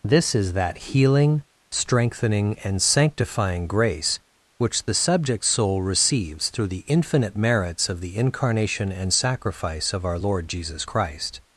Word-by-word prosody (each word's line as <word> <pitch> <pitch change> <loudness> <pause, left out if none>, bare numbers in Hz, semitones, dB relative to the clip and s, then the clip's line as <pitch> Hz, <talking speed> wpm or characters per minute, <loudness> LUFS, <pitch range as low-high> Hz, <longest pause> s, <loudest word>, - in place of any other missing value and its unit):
This 160 +3 +4
is 100 -7 0
that 90 -2 -2
healing, 140 +2 +3 0.3
strengthening, 110 -3 0
and 95 -2 -3
sanctifying 100 - +2
grace 100 -4 0 0.4
which - - 0
the - - -3
subject 145 - +1
soul 95 -4 +2
receives 95 - +2
through 110 - -3
the 95 -1 -9
infinite 145 - +1
merits 105 -6 +1
of 95 -3 -7
the 90 +1 -10
Incarnation 115 -5 -1
and 95 0 -4
Sacrifice 110 -10 0
of 95 -2 -5
our 85 -1 -3
Lord 95 -3 -3
Jesus 85 -2 -6
Christ. - - -4
100 Hz, 140 wpm, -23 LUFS, 90-125 Hz, 0.4 s, This